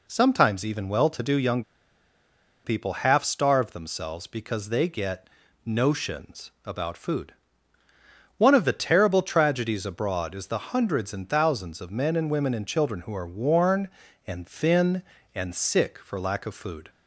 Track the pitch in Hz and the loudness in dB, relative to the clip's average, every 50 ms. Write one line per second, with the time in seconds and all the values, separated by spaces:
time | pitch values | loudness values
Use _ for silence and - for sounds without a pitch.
0 | _ _ - - 240 269 262 - 151 110 101 95 110 110 107 107 98 95 101 110 | _ _ 0 2 4 4 6 4 4 4 4 -2 -4 -4 -4 -4 -4 -2 2 2
1 | 139 156 147 - - 143 143 139 127 123 120 123 113 _ _ _ _ _ _ _ | 2 2 2 -2 -2 0 0 2 2 2 0 0 -4 _ _ _ _ _ _ _
2 | _ _ _ _ _ _ _ _ _ _ _ _ _ - 117 104 - 95 95 - | _ _ _ _ _ _ _ _ _ _ _ _ _ -4 -4 -2 -2 -4 -6 0
3 | - 131 139 143 - - - - 143 139 139 131 120 - - - 82 82 - - | 2 4 4 4 2 -2 -4 0 2 4 4 2 2 -2 -6 -12 -12 -10 -8 -8
4 | 90 80 80 85 - - - 113 107 - 120 107 98 104 113 123 160 180 - 110 | -8 -8 -8 -10 -12 -10 -10 -12 -6 -4 -6 -6 -4 -2 -2 0 0 -2 -2 -4
5 | 98 95 92 - _ _ _ _ _ _ _ _ _ 117 110 117 123 143 151 - | -4 -4 -4 -6 _ _ _ _ _ _ _ _ _ -4 0 2 2 2 2 0
6 | - - 82 71 62 - - - - - _ _ _ 107 98 104 87 85 85 - | -4 -8 -8 -10 -12 -16 -20 -20 -20 -20 _ _ _ -12 -8 -6 -6 -6 -6 -8
7 | - - 165 110 71 - - _ _ _ _ _ _ _ _ _ _ _ _ _ | -6 -4 -4 -4 -6 -10 -20 _ _ _ _ _ _ _ _ _ _ _ _ _
8 | _ - - - _ _ _ _ 208 254 285 254 160 131 117 - - - 160 185 | _ -20 -20 -20 _ _ _ _ 6 6 6 6 4 2 -2 -2 0 4 4 6
9 | 214 202 180 190 185 - - 170 151 151 139 123 117 110 110 98 90 101 90 - | 6 6 4 2 0 2 2 4 4 4 2 0 -2 -2 -2 -2 -4 -6 -6 -4
10 | 107 101 92 87 82 80 85 98 95 - 113 107 - - - 254 240 196 170 123 | -2 -2 0 -2 -2 -4 -6 -10 -8 -6 -6 -8 -6 -4 -2 0 0 2 0 -2
11 | 98 - - 98 92 - 147 151 156 165 143 104 92 85 80 - 95 85 98 117 | -2 -4 -8 -10 -6 -2 0 2 2 2 0 -2 -6 -10 -10 -12 -12 -8 -4 -2
12 | 139 160 165 165 160 151 151 147 143 135 123 110 104 - - 165 151 127 110 87 | -2 0 0 0 0 0 0 0 0 0 -2 -2 -4 -2 0 0 0 0 -2 -8
13 | - - 107 95 87 85 87 101 120 143 160 170 175 185 190 196 196 185 _ - | -6 -6 -6 -6 -6 -8 -6 -2 0 2 4 4 4 4 2 0 -2 -8 _ -20
14 | - - _ _ _ - 90 87 85 - - - - 160 170 175 180 180 185 180 | -20 -20 _ _ _ -8 -8 -8 -8 -12 -6 -2 2 4 4 4 4 2 0 -2
15 | - _ - _ _ _ _ 98 92 90 87 - - - - 190 120 - _ - | -6 _ -20 _ _ _ _ -6 -6 -6 -4 -4 -6 0 2 2 0 0 _ -18
16 | - - - 95 92 95 98 101 - 110 95 - - 101 85 78 82 - _ _ | -12 -10 -8 -4 -2 -2 -2 -2 -4 -8 -10 -8 -10 -10 -10 -10 -14 -18 _ _
17 | _ | _